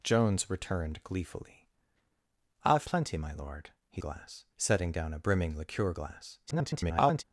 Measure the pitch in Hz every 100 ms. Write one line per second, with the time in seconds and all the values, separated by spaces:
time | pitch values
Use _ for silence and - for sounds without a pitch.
0 | - 117 110 98 - 92 - 92 80 78
1 | - 95 80 - - - _ _ _ _
2 | _ _ _ _ _ _ 143 147 - 175
3 | 151 80 76 73 71 73 - _ _ -
4 | 82 71 - - _ _ - 101 87 82
5 | 80 76 101 95 82 78 78 - 98 82
6 | 73 - - - - 160 139 151 85 82
7 | 139 147 -